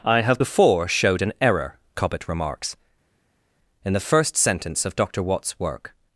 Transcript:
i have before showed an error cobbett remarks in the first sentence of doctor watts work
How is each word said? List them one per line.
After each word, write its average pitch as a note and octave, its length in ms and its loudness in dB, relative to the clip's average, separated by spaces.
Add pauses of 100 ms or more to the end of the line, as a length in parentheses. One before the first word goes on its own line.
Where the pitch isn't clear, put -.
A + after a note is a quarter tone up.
i A#2 180 4
have A#2+ 200 2
before G2+ 520 2
showed F#2+ 340 2
an G2 180 0
error F2+ 400 0 (160)
cobbett - 320 -4
remarks D#2+ 480 -6 (1080)
in G2 80 -4
the G2 80 0
first - 380 0
sentence - 480 -2
of F#2+ 100 -6
doctor G2+ 260 -2
watts - 380 -4
work D#2 340 -8 (200)